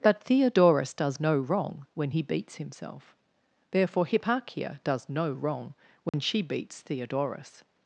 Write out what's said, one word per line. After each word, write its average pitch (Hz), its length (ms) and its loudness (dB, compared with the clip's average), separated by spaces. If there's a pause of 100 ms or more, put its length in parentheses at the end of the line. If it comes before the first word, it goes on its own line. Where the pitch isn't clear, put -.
But 208 220 4
Theodorus 180 720 4
does 143 260 -2
no 156 160 2
wrong 139 580 -2
when 143 180 -4
he 160 120 0
beats - 360 -6
himself; - 580 -14 (560)
therefore 185 340 2
Hipparchia 214 800 -2
does 135 240 -2
no 147 240 -2
wrong 135 400 -6 (320)
when 151 160 -2
she 214 220 -2
beats 135 400 -8
Theodorus." 135 800 -6 (200)